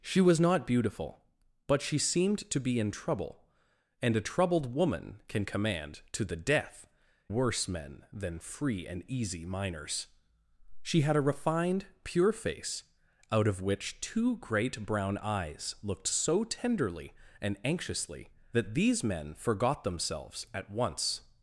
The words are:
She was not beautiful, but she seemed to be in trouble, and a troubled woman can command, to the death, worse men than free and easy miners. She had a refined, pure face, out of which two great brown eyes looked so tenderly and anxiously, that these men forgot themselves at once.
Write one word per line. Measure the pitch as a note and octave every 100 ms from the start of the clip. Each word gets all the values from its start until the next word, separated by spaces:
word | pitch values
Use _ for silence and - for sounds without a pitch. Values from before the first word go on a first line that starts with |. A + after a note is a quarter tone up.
She | - F#3+
was | F3+ E3
not | E3+ F3+
beautiful, | A#2+ B2 A2 - D2 - _ _ _ _ -
but | C#3+
she | - D3
seemed | - F3 F#3 G#3 -
to | C#3+
be | B2+ A#2+
in | G#2
trouble, | - - B2 E2 - _ _ _ _ _ _
and | B2
a | A2 -
troubled | - F3+ E3+ C3
woman | B2+ F3 E2+ G1+ G2 -
can | A2
command, | G2+ G2+ G#2+ F2 D2 - -
to | -
the | G2+
death, | E2 E2 C#3+ - - - _ _ _ -
worse | G#2+ G2 - -
men | F2 C#2 C#2 -
than | G#2+ F#2+ E2
free | - - D3 G2+ D#2+
and | F2 -
easy | B2+ G#2+ F2 E2
miners. | F#2 G2 E2 D2 - - _ _ _ _ _ - -
She | - E3+
had | C#3+ D3+
a |
refined, | C#3+ C#3 - E3 F3 F#3+ - _
pure | - F3 F#3+
face, | G#3+ F#2 C2 - - - _ _ _ _
out | A2 G#2+
of | F#2
which | F#2+ G2 - -
two | - A3 A#3+ A#3
great | - G#2+ B2+ A2+ G2+
brown | G#2+ G2 G2+
eyes | G#2 G#2 D#2+ D#2+ - -
looked | G#2 F#2 -
so | - - F#3
tenderly | A3+ - B3 A3 A2 E2+ C#2 - - -
and | G2+ G2+
anxiously, | C3 E3+ - F2+ - C#2+ - - -
that | A#2 G2
these | A#2 A3+ A#3+
men | A2+ E2+ D2
forgot | D#2 - G2+ A#2+ D3
themselves | - E2+ - D2+ C2+ - -
at | G2 -
once. | G#2 A2+ C#2 - - - _